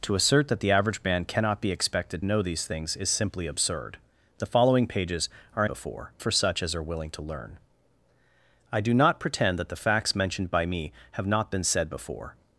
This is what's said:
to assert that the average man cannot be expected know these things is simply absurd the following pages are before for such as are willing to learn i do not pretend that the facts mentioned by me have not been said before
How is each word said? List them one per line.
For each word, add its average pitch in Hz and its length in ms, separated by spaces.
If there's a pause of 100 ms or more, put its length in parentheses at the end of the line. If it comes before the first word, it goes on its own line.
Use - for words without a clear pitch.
to 104 140
assert 139 320
that 113 140
the 98 100
average 101 320
man 90 220
cannot 107 360
be 98 100
expected 87 540
know 104 180
these 87 240
things 80 280
is 98 140
simply 92 380
absurd 73 500 (420)
the 113 80
following 123 400
pages 87 420 (260)
are 107 120
before - 520
for 110 140
such - 300
as 85 120
are 82 80
willing 80 300
to - 100
learn 76 360 (1120)
i 110 80
do 117 140
not 147 260
pretend 104 380
that 87 100
the 85 80
facts 107 400
mentioned 95 340
by 85 160
me 85 260 (200)
have 101 140
not 107 240
been 92 140
said 82 260
before 58 460 (220)